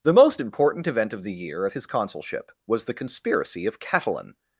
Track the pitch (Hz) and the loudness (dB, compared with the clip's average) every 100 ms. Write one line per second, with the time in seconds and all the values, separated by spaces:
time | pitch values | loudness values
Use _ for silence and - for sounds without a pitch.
0 | 151 190 294 - 117 - 147 - 170 117 | 6 8 8 6 -6 2 2 2 -2 0
1 | 107 107 95 90 85 80 98 135 - 127 | -2 -4 -8 -8 -8 -4 -4 -4 -4 -2
2 | 101 76 - - - _ - 113 - 120 | -2 -6 -8 -8 -10 _ -2 -2 -2 -6
3 | 131 - 233 123 - 87 95 - - 180 | -8 -6 0 0 0 -4 -4 -6 -2 -2
4 | - 76 98 - _ | 0 -4 -8 -20 _